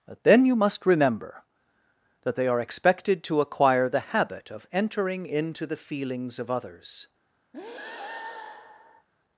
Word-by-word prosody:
"But - - -19
then 260 +2 +8
you 255 - +4
must 205 -2 +1
remember 140 - +2 0.8
that - - -3
they 130 0 -1
are 120 -1 +1
expected 180 - +1
to 155 -2 0
acquire 130 -3 +3
the - - -3
habit - - -2
of 110 +1 -15
entering 190 -2 -3
into 155 +2 -4
the 155 0 -6
feelings 130 -5 -8
of 120 0 -8
others. 415 - -7
155 Hz, 130 wpm, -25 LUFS, 130-190 Hz, 0.8 s, then